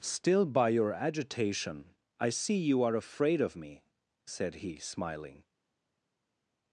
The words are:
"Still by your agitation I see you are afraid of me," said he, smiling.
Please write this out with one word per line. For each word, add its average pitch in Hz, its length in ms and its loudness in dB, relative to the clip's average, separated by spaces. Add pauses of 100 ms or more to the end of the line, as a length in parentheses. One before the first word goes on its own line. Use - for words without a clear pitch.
"Still 185 440 2
by 120 220 4
your 113 240 4
agitation 104 1000 -4 (260)
I 120 100 0
see - 260 -2
you 143 260 2
are 117 140 2
afraid 147 440 2
of 110 160 0
me," 73 280 -14 (420)
said 87 300 -6
he, 85 220 -8
smiling. 76 680 -8 (1300)